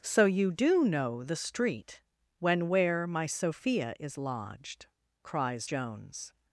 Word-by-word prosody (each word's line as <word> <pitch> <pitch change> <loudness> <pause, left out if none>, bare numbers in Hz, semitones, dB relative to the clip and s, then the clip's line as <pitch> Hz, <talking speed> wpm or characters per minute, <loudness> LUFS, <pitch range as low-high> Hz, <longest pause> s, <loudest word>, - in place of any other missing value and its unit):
"So 220 - +6
you 195 0 +3
do 320 - +4
know 135 - 0
the 150 +7 -4
street 245 - -3 0.4
when 175 -1 +2
where 175 -2 +3
my 160 -2 -2
Sophia 175 - -1
is 145 -1 -9
lodged?" 125 -7 -8 0.4
cries 125 -4 -3
Jones. 120 -5 -7
170 Hz, 130 wpm, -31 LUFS, 130-190 Hz, 0.4 s, So